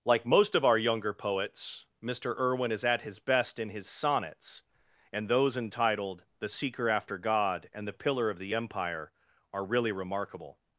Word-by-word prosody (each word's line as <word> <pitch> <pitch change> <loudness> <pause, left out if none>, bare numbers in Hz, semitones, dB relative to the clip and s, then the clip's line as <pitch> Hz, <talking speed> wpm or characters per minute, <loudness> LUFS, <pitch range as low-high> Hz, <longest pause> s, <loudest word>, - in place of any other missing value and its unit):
Like 120 -1 +4
most 205 - +6
of - - +5
our 115 -1 +7
younger 115 -2 +1
poets, 100 -1 -4 0.2
Mister 125 +2 -3
Irwin 125 -2 +1
is 110 -1 -2
at 120 -1 +3
his 100 - -10
best 125 -2 +2
in 110 -1 -4
his 105 -2 -9
sonnets, - - -2 0.5
and 105 0 -4
those 130 +1 +4
entitled 105 -5 -1 0.2
The 105 - -4
Seeker 120 0 -1
after 105 -2 0
God 100 -4 +1
and 105 0 -9
The 105 - -5
Pillar 125 -6 0
of 95 - -10
the 95 +3 -3
Empire 85 -9 -3 0.4
are 100 0 -4
really 115 0 +2
remarkable. 100 +1 -6
110 Hz, 175 wpm, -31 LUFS, 100-120 Hz, 0.5 s, our